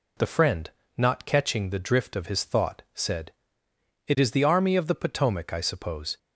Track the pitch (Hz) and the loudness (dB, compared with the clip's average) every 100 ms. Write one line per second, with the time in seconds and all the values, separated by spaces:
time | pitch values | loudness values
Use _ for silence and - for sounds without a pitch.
0 | _ _ 113 - 156 85 80 _ _ - | _ _ -2 2 2 0 -8 _ _ 0
1 | 123 131 - 143 - 113 95 95 92 123 | 0 0 0 0 0 -4 -4 -6 0 0
2 | - 98 87 98 - 113 90 - _ - | 0 -8 -6 -6 -2 -2 -2 -6 _ -10
3 | - 85 78 _ _ _ _ _ _ _ | -6 -6 -8 _ _ _ _ _ _ _
4 | - 135 127 135 143 180 190 185 160 170 | -4 0 2 4 4 4 4 2 0 -2
5 | - - 131 92 - 85 - - 90 78 | -2 2 2 2 -4 -4 -4 -6 -6 -6
6 | 78 - _ | -8 -12 _